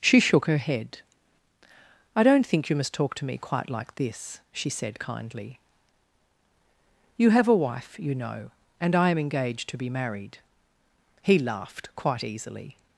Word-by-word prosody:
She 255 - +9
shook 165 - +5
her 155 -2 +3
head. 130 -4 -4 1.1
"I 220 - +6
don't 265 0 +7
think 165 -6 0
you - - +3
must 140 -2 -2
talk 145 -3 -2
to 145 - -7
me 130 - -5
quite - - -5
like - - -8
this," - - -7
she - - -4
said - - -6
kindly. 115 +2 -10 1.6
"You 235 -2 +7
have 240 +2 +6
a 235 - +8
wife, 125 - -3
you 140 -2 -3
know, 115 -4 -8 0.3
and 175 0 +1
I 180 0 +5
am 165 - +1
engaged 130 -5 -3
to 130 - -8
be 125 - -5
married." 115 -6 -7 0.8
He 195 -1 +6
laughed, 120 - -7
quite - - -2
easily. 110 +1 -10
140 Hz, 160 wpm, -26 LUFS, 120-175 Hz, 1.6 s, She